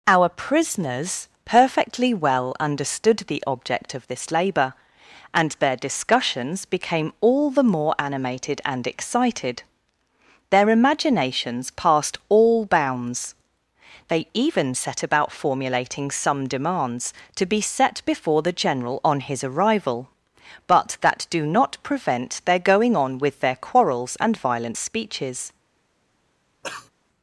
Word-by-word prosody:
Our 180 -2 +7
prisoners 180 - -2 0.2
perfectly 245 0 +4
well 130 - 0
understood 155 +9 +1
the 170 -8 -6
object 135 +1 -4
of 125 - -11
this 125 -1 -8
labour, 165 -5 +1 0.6
and 160 -4 +2
their 135 -3 +1
discussions 140 - -1
became 165 -4 -3
all 270 +7 +4
the 280 +1 +3
more 160 -9 +2
animated 135 0 -4
and 125 -2 -4
excited. 235 - -2 0.9
Their 200 +2 +6
imaginations 225 - +2
passed 155 -4 +2
all 225 +1 +6
bounds. 130 -9 -1 0.7
They 165 -1 -1
even 215 - 0
set 140 0 -3
about 150 -1 +1
formulating 135 0 -3
some 140 -4 -1
demands 135 -3 -3 0.2
to 195 -2 -1
be 215 +1 +1
set 265 +6 +1
before 165 - 0
the 175 +1 -1
General 135 -7 -2
on 145 -2 +3
his 135 0 -6
arrival, 150 - 0 0.6
but - - +4
that - - +2
do 165 -3 0
not 225 - +2
prevent 245 - -3
their 180 0 +4
going 210 +5 +4
on 130 -1 0
with 140 0 -2
their 130 0 +1
quarrels 125 - +1
and 215 -1 +1
violent 120 -5 -3
speeches. 140 - -6
155 Hz, 120 wpm, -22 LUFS, 130-215 Hz, 0.9 s, Our